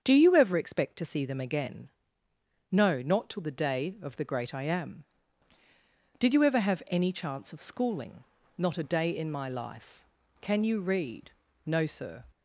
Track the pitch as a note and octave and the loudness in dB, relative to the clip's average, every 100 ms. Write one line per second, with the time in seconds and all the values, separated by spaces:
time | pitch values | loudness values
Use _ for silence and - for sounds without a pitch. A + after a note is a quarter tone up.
0 | - C#4 E4+ F4 A3 F3 - - C#3 - | 6 8 10 8 6 2 -2 -2 -2 -4
1 | E3 D#3 C3 C3+ B2+ D3 C#3 - B2+ _ | -6 -4 -4 -4 -2 -4 -4 -10 -18 _
2 | _ _ _ _ _ _ _ F#3 G#3 C3+ | _ _ _ _ _ _ _ 2 4 2
3 | C3 G3 - - D#3+ C3 D3 C3 D#3+ G#3 | 0 0 0 -8 -8 -2 -2 0 -4 -8
4 | D3 - D3 C3 A#2+ C3+ C#3+ F3+ D3+ - | -12 -8 -4 -4 -4 -6 -4 -4 -6 -14
5 | - _ _ _ _ _ _ _ _ _ | -20 _ _ _ _ _ _ _ _ _
6 | _ _ B3 C#4+ D4 B3 G3+ F3+ - F3+ | _ _ 2 6 4 4 0 -2 -2 0
7 | F3+ F#3 D#3+ C3+ - D#3 - - B3 F3+ | 0 -2 -6 -8 -10 -12 -12 -4 -4 -4
8 | A2+ - - _ _ - F3+ D#3+ C#3+ E3 | -8 -14 -20 _ _ -4 -2 -2 -2 0
9 | E3+ - D#3+ C#3+ C3+ B2+ A#2 A2+ - - | 0 -2 -6 -6 -6 -6 -8 -12 -20 -20
10 | _ _ _ _ - G#3 A3 A3 F3+ F#3+ | _ _ _ _ -2 0 2 0 0 -2
11 | C3+ G#2 - _ _ _ - D#3+ D#3+ - | -2 -10 -16 _ _ _ -2 0 0 -4
12 | A#2 E2+ - _ | -10 -12 -18 _